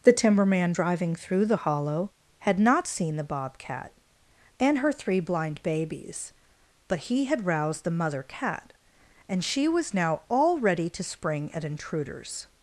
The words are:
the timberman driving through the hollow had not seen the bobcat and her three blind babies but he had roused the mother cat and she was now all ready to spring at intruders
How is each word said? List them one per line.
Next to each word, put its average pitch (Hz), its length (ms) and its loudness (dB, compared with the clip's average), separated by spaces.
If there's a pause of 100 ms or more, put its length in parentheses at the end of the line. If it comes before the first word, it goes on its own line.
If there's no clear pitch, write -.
the 240 100 10
timberman 196 600 4
driving 170 420 0
through 185 340 0
the 214 100 2
hollow 151 540 -2 (280)
had 196 180 2
not 247 300 4
seen 156 300 -4
the 151 60 -4
bobcat 135 680 -8 (680)
and 277 220 4
her 285 140 2
three 190 260 0
blind 160 420 -2
babies - 680 -4 (560)
but 180 120 -2
he 262 260 -2
had 254 200 -2
roused 156 380 0
the 175 80 -2
mother 160 320 -2
cat - 480 -8 (560)
and 185 160 -2
she 277 240 0
was 330 260 0
now 165 360 0
all 311 280 2
ready 175 320 0
to - 140 -8
spring 151 500 -6
at 160 120 -6
intruders - 840 -8 (160)